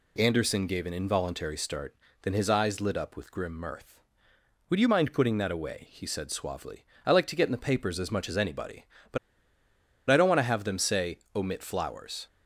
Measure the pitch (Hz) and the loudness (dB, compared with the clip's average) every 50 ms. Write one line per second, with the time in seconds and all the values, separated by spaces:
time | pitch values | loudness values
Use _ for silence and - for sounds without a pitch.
0 | _ _ _ - 110 117 110 120 110 - - 101 95 87 95 90 80 87 87 90 | _ _ _ 2 2 4 4 4 2 2 0 0 0 0 -2 -2 -2 -4 -4 -4
1 | 95 98 104 95 90 90 87 - 87 78 78 - - - - 73 71 71 _ _ | 0 2 2 2 2 0 -4 -4 -6 -6 -6 -6 -6 -6 -6 -8 -8 -10 _ _
2 | _ _ _ _ - 98 98 104 101 104 107 104 107 107 101 - 101 101 90 85 | _ _ _ _ -4 -2 0 0 2 2 2 2 2 0 -2 -2 -2 -2 -2 -2
3 | 76 - - - - - - 95 90 82 82 80 85 80 69 - - _ - _ | -4 -6 -10 -16 -16 -10 -8 -6 -6 -6 -6 -8 -8 -8 -10 -12 -16 _ -20 _
4 | _ _ _ _ _ _ _ _ _ _ _ _ _ _ 180 190 240 247 214 185 | _ _ _ _ _ _ _ _ _ _ _ _ _ _ 2 2 4 4 4 4
5 | 156 135 - - 131 120 110 104 101 92 87 82 78 - - - - - - - | 2 2 2 2 2 2 2 0 0 -2 -2 -4 -4 -6 -8 -10 -16 -20 -14 -12
6 | - - - 82 76 76 - - - 71 69 - - 65 50 - _ _ _ - | -8 -6 -6 -6 -6 -8 -8 -8 -6 -8 -8 -8 -10 -14 -14 -14 _ _ _ -6
7 | _ - 156 185 - - - 151 165 - 127 - - - 131 123 - 95 85 87 | _ 4 4 4 4 2 0 0 0 0 0 -4 0 0 0 0 0 -4 -4 -2
8 | 92 87 110 98 - - 85 101 107 90 - - 107 92 90 - - _ _ - | -4 -2 -2 -4 -4 -2 0 0 0 0 -2 -6 -8 -8 -12 -16 -20 _ _ -20
9 | - _ - - _ _ _ _ _ _ _ _ _ _ _ _ _ _ _ _ | -20 _ -10 -10 _ _ _ _ _ _ _ _ _ _ _ _ _ _ _ _
10 | _ - 135 151 180 185 175 156 127 120 117 107 101 104 95 95 - - 107 95 | _ 4 6 6 8 6 6 4 4 2 0 0 0 -2 -2 0 0 0 2 0
11 | 90 87 82 _ _ _ _ 104 95 95 92 - - - - 90 82 69 55 50 | 0 0 -4 _ _ _ _ -2 -2 -2 -4 -6 -6 -4 -4 -2 -2 -2 -6 -10
12 | - - - - - _ _ _ _ | -14 -12 -12 -12 -12 _ _ _ _